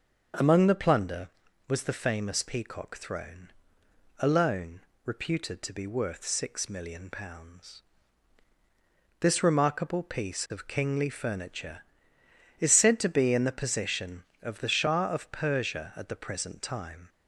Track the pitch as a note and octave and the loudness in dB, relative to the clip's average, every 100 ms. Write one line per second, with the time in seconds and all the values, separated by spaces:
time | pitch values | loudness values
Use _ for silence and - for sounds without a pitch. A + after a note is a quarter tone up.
0 | _ _ _ - C#3+ E3+ F#3+ G3 E3+ C3 | _ _ _ 2 6 8 8 6 4 4
1 | F#2 F2 F2+ _ _ _ - C3 - - | 2 -6 -8 _ _ _ -4 -2 -2 -2
2 | B2+ G#2+ G2+ F#2+ - B2 A2 - - - | -2 -2 -2 -4 -4 -6 -6 -10 -10 -14
3 | - F2 E2+ F2 F2 - _ _ _ _ | -8 -8 -8 -16 -20 -20 _ _ _ _
4 | _ - C#3 D#3+ E3 F#2+ E2 F2+ _ _ | _ 0 4 4 4 0 -6 -14 _ _
5 | - A2+ - E3 - F2+ - G2+ G2 B2 | -10 -8 -4 -4 -4 -10 -8 -8 -4 -2
6 | G2 E2 - - C3+ - - F#2+ E2+ E2+ | -2 -4 -6 -4 -4 -6 -8 -8 -8 -10
7 | F#2 - G2 E2 E2 F2 - - _ _ | -12 -10 -10 -12 -18 -20 -20 -20 _ _
8 | _ _ _ _ _ _ _ _ _ _ | _ _ _ _ _ _ _ _ _ _
9 | _ _ E3+ - F3+ D3 D3 - D#3+ F3 | _ _ 2 4 4 6 4 2 -4 -4
10 | E3+ - G2 - - G2+ - - C#3 C#3 | -4 -6 -4 -6 -8 -10 -6 -2 0 0
11 | C#3+ - B2 G2 F2+ - E2 D#2+ _ _ | -2 -2 -4 -4 -8 -10 -12 -14 _ _
12 | _ _ _ _ - _ D#3 - G#3+ A3+ | _ _ _ _ -20 _ 4 8 8 6
13 | F#3+ D3 B2+ B2 B2+ - B2+ A2+ F#2+ - | 2 4 4 4 2 0 -4 -2 -2 -4
14 | F2+ F2 - _ A#2+ G#2+ F#2+ - D#3 D#3+ | -6 -10 -16 _ -10 -6 -2 0 2 2
15 | F#3 D#3 - - D#3 C#3 A2+ D#2+ D#2 - | 0 -4 -6 -4 0 0 -2 -6 -10 -12
16 | G2 G#2+ - F#2+ - - - A#2+ E2 E2 | -10 -10 -8 -6 -8 -8 -8 -8 -8 -14
17 | F2 _ | -20 _